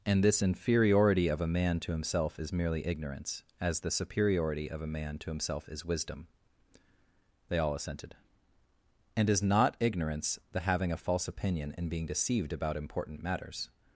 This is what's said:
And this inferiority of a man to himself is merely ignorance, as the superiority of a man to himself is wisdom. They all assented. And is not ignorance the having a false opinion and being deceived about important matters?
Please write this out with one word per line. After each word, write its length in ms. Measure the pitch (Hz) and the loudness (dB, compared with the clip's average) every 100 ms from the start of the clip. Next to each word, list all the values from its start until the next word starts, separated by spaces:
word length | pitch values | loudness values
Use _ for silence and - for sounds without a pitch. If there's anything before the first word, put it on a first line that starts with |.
And 180 | - 98 | 4 4
this 180 | 104 101 | 4 4
inferiority 840 | 95 90 - 117 110 101 104 92 85 | 2 2 2 4 6 6 6 6 4
of 140 | 76 | 2
a 60 | 82 | 0
man 320 | 87 90 85 | 2 2 0
to 100 | - | -2
himself 480 | 80 78 90 78 - | -4 0 0 0 -4
is 120 | 78 | -4
merely 340 | 87 85 80 | 0 0 0
ignorance, 580 | 82 78 76 69 - - _ _ | -2 -4 -4 -8 -10 -12 _ _
as 220 | 90 80 | -2 -2
the 100 | 85 | -4
superiority 800 | - 87 - 104 92 80 76 73 | -4 -2 2 4 4 2 -2 -4
of 120 | 76 | -6
a 60 | 78 | -4
man 320 | 78 76 73 | -4 -4 -6
to 100 | - | -6
himself 400 | 78 - 76 - | -6 -4 -6 -6
is 160 | 78 | -10
wisdom. 420 | 85 82 - 71 - _ _ _ _ - _ _ _ _ _ _ _ | -4 -2 -4 -10 -14 _ _ _ _ -20 _ _ _ _ _ _ _
They 100 | 85 | 0
all 160 | 78 | 0
assented. 400 | 73 - 71 - - _ _ _ _ _ _ _ _ _ | -2 -6 -10 -14 -18 _ _ _ _ _ _ _ _ _
And 140 | - 107 | 0 2
is 140 | 98 | 2
not 340 | 98 101 127 - | 4 4 4 2
ignorance 600 | 117 92 78 76 - - _ | -2 0 -2 -2 -4 -8 _
the 80 | 92 | -4
having 300 | 87 90 90 | 0 0 0
a 60 | 82 | -2
false 300 | - 90 - | -2 -2 -2
opinion 480 | - 98 85 73 - | -4 -2 -2 -4 -4
and 120 | 85 | -4
being 160 | 82 | -2
deceived 480 | 82 - - 120 76 | -4 -4 0 -2 -2
about 240 | 78 78 76 | -4 -4 -4
important 440 | 76 - - 76 | -4 -6 -6 -6
matters? 480 | 85 92 - - - _ _ | -4 -4 -6 -12 -12 _ _